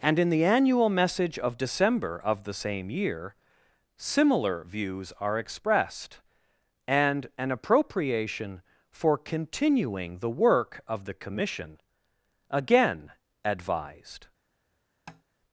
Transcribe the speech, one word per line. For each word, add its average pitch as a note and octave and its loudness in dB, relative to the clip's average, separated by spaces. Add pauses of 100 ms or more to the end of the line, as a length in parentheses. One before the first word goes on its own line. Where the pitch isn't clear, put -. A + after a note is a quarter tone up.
And D3+ 4
in F3 4
the D#3+ 4
annual A#3+ 4
message F3+ 0
of A#2+ -4
December C3 0
of G#2 0
the G2+ -6
same G2 -6
year G#2 -6 (640)
similar C3 2
views F#2+ -6
are G#2 -2
expressed - -2 (680)
and C#3+ 0
an C3 -4
appropriation A#2 0 (260)
for D3+ 2
continuing D3 -2
the A#2 -2
work C#3 2
of G2+ -4
the G2+ -8
Commission G2+ -6 (720)
again C#3 2 (340)
advised. F2 -4 (1300)